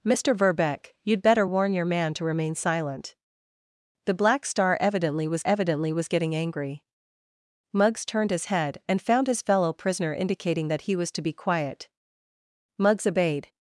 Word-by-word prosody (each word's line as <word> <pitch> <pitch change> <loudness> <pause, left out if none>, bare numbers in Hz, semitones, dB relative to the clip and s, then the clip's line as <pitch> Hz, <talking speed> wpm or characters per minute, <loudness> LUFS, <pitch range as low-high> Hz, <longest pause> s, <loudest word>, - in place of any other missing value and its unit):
Mister 250 +3 +3
Verbeck, 175 - +1
you'd 215 -1 +1
better 220 0 +6
warn 195 +1 +1
your 175 -2 0
man 170 -2 0
to 165 - -6
remain 160 0 -1
silent!" 160 -5 -3 0.9
The 200 - +2
Black 220 +8 +3
Star 185 -3 +2
evidently 165 -6 0
was 165 0 -3
evidently 165 -6 +1
was 165 0 -3
getting 165 -2 0
angry. 150 -3 -5 0.9
Muggs 210 +3 +3
turned 215 -2 0
his 175 -3 -1
head 160 -8 -2
and 190 +1 +1
found 250 +3 +3
his 250 -3 +1
fellow 185 -5 +2
prisoner 175 -3 -2
indicating 170 -3 -2
that 155 - -2
he 195 - -1
was 175 -2 -3
to - - -5
be 160 -1 -3
quiet. 165 -6 -3 0.9
Muggs 205 +1 +3
obeyed. 170 -8 0
175 Hz, 160 wpm, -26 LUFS, 160-200 Hz, 0.9 s, better